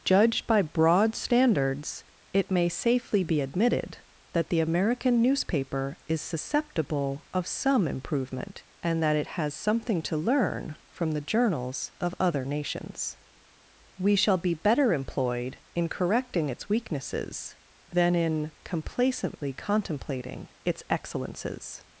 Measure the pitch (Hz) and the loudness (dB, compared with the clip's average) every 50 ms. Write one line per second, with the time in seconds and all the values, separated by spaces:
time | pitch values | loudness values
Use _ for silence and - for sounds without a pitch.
0 | _ - 185 196 220 233 226 - - - 220 214 175 151 - 160 160 160 170 190 | _ 4 6 6 6 4 2 -2 0 2 2 2 2 2 2 4 4 6 6 6
1 | 214 226 220 - - - 233 240 262 254 202 147 135 135 135 143 147 - - - | 4 2 0 -4 -2 2 4 4 6 4 4 4 2 0 -2 -4 -6 -10 -10 -12
2 | - - - _ _ - - 196 190 - 190 180 175 175 - - - 233 247 247 | -16 -20 -20 _ _ -2 -2 -2 0 2 2 2 2 0 -2 0 0 2 2 2
3 | - - - 196 180 156 165 147 135 135 139 180 220 220 170 - - - - - | 0 0 0 0 2 2 0 0 0 -2 0 2 2 2 2 0 -2 -4 -12 -18
4 | - _ - - - - - 170 165 - 170 160 160 160 165 175 196 226 247 - | -20 _ -20 -20 -20 -4 -2 -2 0 2 0 0 2 2 2 2 2 0 0 0
5 | - 254 240 233 226 254 277 - - - - 143 135 - - 135 135 139 160 - | 2 2 4 4 4 4 2 0 -2 -2 -2 -2 -2 -2 -2 -2 -2 -4 -6 -10
6 | - - 165 160 - - - 160 - - - 294 302 - - 170 147 - 156 143 | -4 -4 -4 -2 -2 -6 -6 -6 -4 0 -2 -2 -2 0 -2 -4 -2 0 0 0
7 | 139 139 135 147 - - - 185 175 - - - - 269 277 233 180 139 131 131 | 0 -2 -4 -6 -10 -4 -4 -4 -2 -2 -8 -2 0 2 4 4 2 2 -2 -4
8 | 135 - 156 139 131 - - 127 - - - - - - - _ - 170 165 165 | -4 -2 -2 -2 -2 -2 -4 -6 -6 -8 -10 -16 -18 -20 -16 _ -2 0 0 2
9 | 160 151 151 151 139 - - - 156 151 - - - 208 220 233 - - 202 165 | 2 2 2 2 0 -2 -2 -2 -2 -2 -4 -2 -2 0 0 0 0 0 -2 -2
10 | 156 - 165 151 160 208 269 285 208 139 - 113 - - 151 - - - - - | 0 -2 -2 0 0 2 2 2 2 0 -2 -4 -6 -8 -10 -12 -16 -20 -6 -4
11 | 170 160 151 151 147 - - 226 247 220 170 127 123 127 131 - - - - - | -2 -2 -2 -2 -2 0 0 2 2 2 0 0 -2 -4 -6 -8 -10 -12 -8 -4
12 | 170 175 175 - 185 180 156 139 127 135 143 151 143 - - - - - - - | -4 -4 -2 0 0 0 0 0 -2 -2 -4 -4 -4 -4 -6 -8 -8 -10 -8 -8
13 | - - - - - - _ - - - - - - - - - - - - - | -8 -8 -10 -12 -20 -20 _ -20 -20 -20 -20 -20 -20 -20 -20 -20 -20 -20 -8 -2
14 | 180 202 208 196 - 220 190 180 170 180 170 156 - 208 233 285 285 233 170 135 | 2 2 2 4 4 2 2 2 2 0 -2 2 2 2 4 4 4 4 2 2
15 | 135 - - 147 131 123 120 123 120 131 - - - - _ 170 170 165 - - | 0 -2 -2 0 0 0 0 -2 -2 -4 -8 -10 -20 -6 _ -2 -2 -2 -2 -2
16 | 185 175 208 247 254 - - 170 151 143 120 - - - 202 240 - - 170 135 | 0 2 2 0 0 0 -2 -2 0 0 -4 -6 -2 -2 -2 -2 0 -2 -6 -6
17 | - - - 73 50 50 - - - - - - _ _ _ _ - - - 175 | -4 -4 -4 -4 -4 -6 -8 -12 -12 -14 -16 -18 _ _ _ _ -18 -2 0 2
18 | 175 175 175 175 170 165 156 156 151 160 - - - - - 160 - - - - | 2 4 4 2 2 0 0 -2 -4 -6 -8 -16 -8 -6 -6 -4 -4 -4 -2 0
19 | 247 269 247 - - 151 - - 147 139 131 - - - 202 220 208 - 156 135 | 0 0 0 -2 -4 -6 -6 -6 -6 -6 -6 -6 -4 0 0 0 0 -2 -6 -6
20 | - - 135 127 - - - - - - - _ _ 180 165 - - - 175 160 | -4 -6 -6 -6 -6 -8 -10 -10 -12 -14 -16 _ _ -4 -4 -4 -2 -2 -2 -2
21 | - - - 135 127 - - - - - - - - - - - - - - - | -2 -6 -6 -6 -6 -6 -8 -6 -6 -6 -8 -8 -12 -14 -16 -18 -20 -20 -20 -20